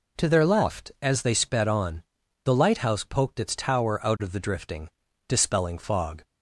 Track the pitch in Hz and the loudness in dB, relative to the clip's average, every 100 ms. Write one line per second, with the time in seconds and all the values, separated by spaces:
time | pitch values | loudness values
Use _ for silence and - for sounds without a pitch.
0 | _ - 165 160 160 214 113 - - - | _ -2 4 4 6 4 2 -2 -18 -6
1 | 139 135 123 113 - 120 107 107 90 82 | -2 0 0 0 0 0 2 0 -2 -6
2 | _ _ _ _ - 127 180 226 120 104 | _ _ _ _ 0 4 4 2 0 -2
3 | - 139 135 - 110 - - 127 113 107 | -2 -2 -2 -2 -6 -4 -2 0 0 -2
4 | 113 110 101 95 101 90 - 80 78 _ | -2 -2 -2 -4 -4 -4 -6 -10 -10 _
5 | _ _ _ 127 - 101 87 87 - 101 | _ _ _ 0 2 0 -2 -6 -2 -2
6 | 80 80 - _ | -2 -8 -20 _